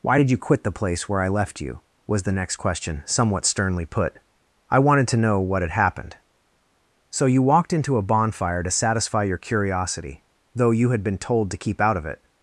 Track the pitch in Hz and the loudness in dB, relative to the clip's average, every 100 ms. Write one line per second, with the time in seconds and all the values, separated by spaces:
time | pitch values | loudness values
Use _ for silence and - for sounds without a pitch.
0 | - 135 135 123 - 147 104 - 98 87 | 2 4 4 2 2 0 0 -2 -2 -2
1 | - 98 95 101 98 - 69 60 _ _ | -2 0 0 0 -2 -4 -10 -10 _ _
2 | - 104 95 95 90 - 101 87 - 73 | -2 -2 0 -2 -4 -4 -4 -4 -6 -8
3 | - - 113 95 - - 95 90 82 - | -4 0 0 0 -2 0 0 -2 -4 -2
4 | 82 - _ _ _ _ _ 127 143 143 | -2 -4 _ _ _ _ _ 2 4 4
5 | 123 117 113 101 95 95 85 95 95 - | 4 2 2 2 0 -2 -2 0 0 0
6 | 92 - _ _ _ _ _ _ _ _ | -16 -20 _ _ _ _ _ _ _ _
7 | _ - 135 131 131 160 170 170 143 123 | _ -2 2 4 4 4 2 -2 0 -2
8 | 98 110 110 - 90 87 87 - 113 113 | 2 2 2 -2 -2 -2 -2 -2 0 0
9 | - 110 101 87 - 113 98 92 - - | -2 -2 -2 -4 -2 -2 0 -2 -4 -6
10 | 73 67 _ _ _ 113 120 113 123 120 | -10 -16 _ _ _ 0 2 4 2 0
11 | 101 95 - 117 101 - 113 101 104 95 | -2 -6 -2 -2 -2 -4 -6 0 0 0
12 | 76 - _ _ | -6 -10 _ _